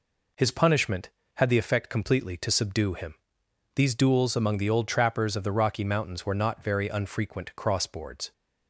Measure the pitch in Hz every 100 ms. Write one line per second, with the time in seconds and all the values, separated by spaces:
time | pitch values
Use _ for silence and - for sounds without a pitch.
0 | _ _ _ - 127 - 165 151 - 92
1 | - _ _ - 127 120 - 120 - 117
2 | - 131 95 90 - - 104 104 104 87
3 | 82 - _ _ _ _ _ - 135 113
4 | 135 127 127 123 107 101 101 113 110 -
5 | 117 - 110 101 98 104 107 - 101 104
6 | 87 87 - 98 107 - 107 101 101 107
7 | 98 - 104 95 90 - 113 95 - 82
8 | 71 - - _ _ _